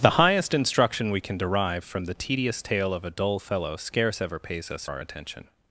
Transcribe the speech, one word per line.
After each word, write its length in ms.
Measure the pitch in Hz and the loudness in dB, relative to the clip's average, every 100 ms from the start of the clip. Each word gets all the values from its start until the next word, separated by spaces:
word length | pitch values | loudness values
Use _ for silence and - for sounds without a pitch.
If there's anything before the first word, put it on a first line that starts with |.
The 160 | 113 - | 8 8
highest 380 | 170 196 - | 6 6 2
instruction 560 | 156 127 - 117 - 110 | 2 2 4 4 2 0
we 100 | 98 | -2
can 160 | - 95 | -2 -4
derive 460 | 92 98 95 87 | 0 0 0 -2
from 220 | - 95 | -4 -6
the 100 | 87 | -6
tedious 480 | 90 - 131 123 - | -6 -4 -2 -2 -4
tale 280 | - 104 95 | -2 0 0
of 140 | 90 | -2
a 60 | 87 | -6
dull 260 | 82 98 101 | -2 -2 -2
fellow 380 | - 98 78 | -2 -2 -2
scarce 440 | 78 - 120 113 - | -6 -4 0 0 0
ever 200 | 87 82 | -6 -6
pays 320 | - 85 - | -6 -8 -6
us 160 | 73 - | -8 -8
our 160 | 69 | -8
attention. 520 | - - - - - _ _ | -10 -12 -12 -14 -18 _ _